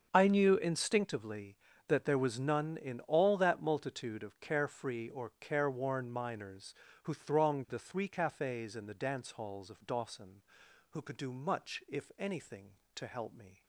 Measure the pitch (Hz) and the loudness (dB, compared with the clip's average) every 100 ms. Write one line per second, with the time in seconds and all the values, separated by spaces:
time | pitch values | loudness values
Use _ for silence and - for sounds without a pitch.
0 | _ 190 196 202 196 196 170 160 - 214 | _ 6 8 8 6 6 2 -2 2 2
1 | 202 131 107 104 101 - _ - - 143 | 0 -4 -6 -10 -12 -18 _ -20 0 0
2 | - 139 131 113 135 151 156 160 135 123 | 2 2 2 0 0 0 0 -6 -8 -10
3 | - 160 196 202 180 - 151 147 139 - | 2 6 6 6 4 4 2 0 -2 -6
4 | 123 107 107 _ - 151 143 - 139 117 | -6 -6 -10 _ -2 0 0 -2 -4 -4
5 | 117 139 117 _ - 151 143 127 135 131 | -6 -8 -10 _ -2 0 0 0 -2 -2
6 | 123 120 120 110 98 95 - - - - | -2 -6 -6 -6 -10 -12 -18 -20 -20 -12
7 | - 147 - 151 156 143 123 120 - 185 | -8 -8 0 4 4 2 -4 -8 -4 -4
8 | 196 - 160 - 135 120 110 113 104 101 | -4 0 -2 0 -4 -4 -6 -8 -10 -4
9 | 131 135 113 - 107 98 92 - 101 123 | -2 -2 -8 -10 -8 -8 -12 -16 -4 -2
10 | 113 - 95 98 _ - - - _ 160 | -2 -10 -16 -20 _ -20 -20 -20 _ -10
11 | - 127 135 127 151 170 - - - 151 | -10 -8 -6 -4 -2 -2 -4 -12 -6 -6
12 | - - 196 185 - 101 101 101 _ - | -6 -8 -6 -6 -8 -16 -16 -20 _ -12
13 | 120 123 110 - 98 92 | -10 -6 -8 -10 -20 -20